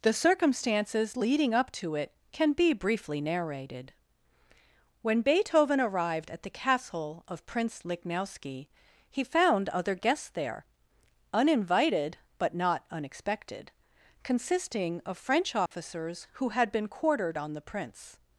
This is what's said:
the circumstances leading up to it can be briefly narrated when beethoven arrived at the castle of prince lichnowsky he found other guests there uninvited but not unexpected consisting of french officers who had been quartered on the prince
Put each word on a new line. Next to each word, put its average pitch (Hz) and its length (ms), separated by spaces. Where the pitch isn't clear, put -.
the 220 100
circumstances 233 1000
leading 254 380
up 254 200
to 160 200
it 147 180
can 302 220
be 339 200
briefly 185 480
narrated 143 720
when 226 180
beethoven 294 580
arrived 175 520
at - 100
the 196 80
castle 175 760
of - 180
prince - 380
lichnowsky 175 840
he - 140
found 262 440
other 180 280
guests 247 340
there 135 340
uninvited 208 840
but - 160
not 175 360
unexpected - 800
consisting 233 800
of - 140
french 311 360
officers 170 800
who 254 160
had 226 220
been 214 160
quartered 214 480
on 151 160
the 151 100
prince - 580